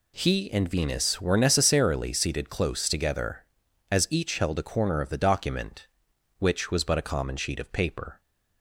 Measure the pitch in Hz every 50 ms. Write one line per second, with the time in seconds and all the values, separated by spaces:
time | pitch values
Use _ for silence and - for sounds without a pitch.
0 | _ _ _ - - 170 190 196 190 - - 101 98 87 92 180 - - 64 64
1 | - - - - 101 90 92 110 123 139 - 139 135 - 147 143 131 92 73 65
2 | 60 62 65 - - 85 71 76 71 - - - 92 71 64 - - - 90 76
3 | 78 76 71 67 60 55 - - _ _ _ _ _ _ _ _ _ _ 98 95
4 | - - 156 165 165 - - - 101 78 78 80 80 - - 110 107 101 85 76
5 | 71 71 73 71 - 95 98 - - 69 65 62 57 53 - - - _ _ _
6 | _ _ _ _ _ _ _ _ 98 92 87 - - - - 85 - - 82 78
7 | - - - 71 67 65 67 67 - - 71 - - - - - 92 78 - -
8 | - - - _ _ _ _ _ _ _ _ _